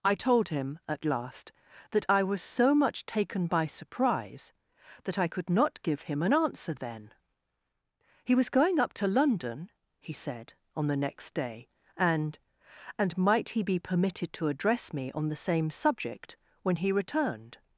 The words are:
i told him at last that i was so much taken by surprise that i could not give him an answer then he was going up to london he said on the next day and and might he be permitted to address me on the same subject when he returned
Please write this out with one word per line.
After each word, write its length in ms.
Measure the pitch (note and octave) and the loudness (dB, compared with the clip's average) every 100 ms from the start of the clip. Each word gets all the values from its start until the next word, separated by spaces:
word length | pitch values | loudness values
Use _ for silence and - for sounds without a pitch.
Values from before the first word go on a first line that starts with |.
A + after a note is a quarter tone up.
i 120 | G3 | 2
told 340 | G3+ C4 A#3+ G3 | 2 4 4 4
him 300 | D3 C3+ D#3 - | -2 -2 -6 -6
at 180 | D3+ | -2
last 460 | D3+ B2+ B2 - - _ _ - - | 0 -2 -4 -12 -14 _ _ -20 -2
that 160 | G#3+ - | -2 4
i 140 | G3 | 4
was 180 | F#3+ G3 | 4 -2
so 320 | - - B3 | -4 4 6
much 320 | D4 C#4+ - | 6 4 0
taken 400 | - A3 G#3 F#3+ | -4 -2 -2 0
by 220 | E3+ E3+ D#3 | 0 0 0
surprise 840 | - - - B3+ D#3 G2+ B2+ - _ _ _ - - | -6 -12 0 0 0 -4 -12 -14 _ _ _ -20 -10
that 160 | - F#3+ | -6 0
i 80 | E3+ | 0
could 200 | - F3+ | -2 0
not 340 | F3+ C#4 - | 2 2 0
give 200 | - D3 | -4 -4
him 200 | - D3 | -2 -2
an 100 | F3 | 2
answer 400 | D4 D#4+ - - | 2 2 -4 -10
then 400 | C#3+ B2 A2+ G#2 _ _ _ _ _ _ _ _ _ _ _ | -8 -8 -10 -16 _ _ _ _ _ _ _ _ _ _ _
he 100 | - | 2
was 160 | B3+ B3+ | 2 4
going 300 | C4 E4+ E4+ | 4 4 2
up 140 | - | 0
to 120 | - G3 | 0 2
london 640 | G#3+ D4 G3 B2 A#2 F3+ _ _ _ | 4 4 2 -2 -8 -12 _ _ _
he 140 | - | -12
said 400 | - - A#2+ - _ _ | -8 -8 -8 -14 _ _
on 120 | - D3 | -2 0
the 100 | C#3+ | 0
next 360 | C#3 - - | -2 -4 -8
day 340 | - B2+ A2+ - _ _ - | -6 -6 -8 -18 _ _ 0
and 420 | F3+ D#3+ D3+ - _ _ _ - - - | 2 2 -2 -6 _ _ _ -20 -16 -2
and 180 | G3 E3+ | -2 2
might 340 | F#3 A#3 A3+ | 4 4 2
he 120 | A3+ | -2
be 160 | G3 F3+ | 0 -2
permitted 520 | - F3+ F#3+ - E3+ | 0 0 2 -2 -8
to 140 | - D#3 | -2 -2
address 460 | C#3 G3+ A#3+ - | 0 0 0 -4
me 180 | D3+ C3 | -6 -6
on 160 | - D3+ | -4 -4
the 60 | |
same 360 | D3+ - E3 D#3 | -2 0 0 0
subject 680 | - D4+ B3 B2 A2 - - _ _ | 0 0 0 -6 -8 -16 -20 _ _
when 160 | F#3 E3 | -2 0
he 160 | G3 | 0
returned 640 | F#3+ F#3+ D4+ C4 A2 A2+ - _ | 0 0 -2 -2 -4 -14 -20 _